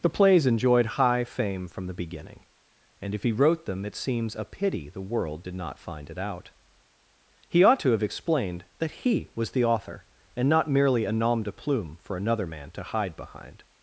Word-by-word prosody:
The 170 - +3
Plays 190 -7 +6
enjoyed 120 -1 +3
high 125 0 +4
fame 100 -7 -4
from 95 +1 -9
the 90 - -6
beginning; 85 -3 -10 0.5
and 100 0 -6
if 105 - -4
he 120 - +1
wrote 155 +8 +3
them 95 -3 -5
it 105 - -7
seems 115 -4 -3
a 110 - -5
pity 180 - -3
the 95 - -12
world 95 -6 -4
did 90 0 -9
not 90 -2 -7
find 75 -4 -11
it - - -12
out. 95 -1 -7 1.0
He 175 +2 +7
ought 260 +1 +7
to 130 - +3
have 110 -2 +1
explained 100 - -2
that 160 -1 -2
he 240 -7 +1
was 115 0 -3
the 125 -2 +2
author, 115 -3 -1 0.3
and 125 +2 +2
not 160 +1 +4
merely 135 -4 +4
a - - -2
nom 115 +1 +1
de 105 - -5
plume 105 - -3
for 95 - -7
another 105 +1 -1
man 75 -3 -11
to - - -9
hide - - -3
behind. - - -15
115 Hz, 205 wpm, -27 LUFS, 95-130 Hz, 1.0 s, He